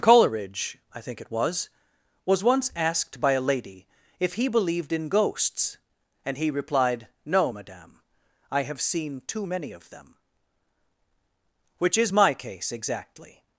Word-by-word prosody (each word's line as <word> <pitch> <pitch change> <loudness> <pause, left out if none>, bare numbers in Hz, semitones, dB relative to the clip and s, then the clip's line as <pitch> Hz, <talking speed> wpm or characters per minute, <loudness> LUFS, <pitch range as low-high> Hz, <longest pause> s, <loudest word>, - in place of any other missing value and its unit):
Coleridge, 110 - +5
I - - -10
think - - -10
it - - -16
was, - - 0 0.6
was 190 0 +3
once 255 +2 +4
asked 165 0 0
by 140 -2 +4
a 130 - +1
lady 115 -9 -3 0.3
if 180 -1 0
he 245 +5 0
believed 175 - 0
in 160 -1 -2
ghosts, 210 +1 +2 0.5
and 135 0 -4
he 155 0 +1
replied, 135 -5 0 0.2
"No, 175 -4 +2
madame; 95 -5 -16 0.5
I 140 0 0
have 145 -1 -8
seen 150 -6 0
too 215 -2 -4
many 180 -5 -5
of 85 - -18
them." - - -20 1.6
Which 180 +4 +3
is 230 -4 +3
my 200 -5 +6
case 95 -5 -6
exactly. 115 -2 -8
155 Hz, 145 wpm, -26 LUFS, 125-190 Hz, 1.6 s, my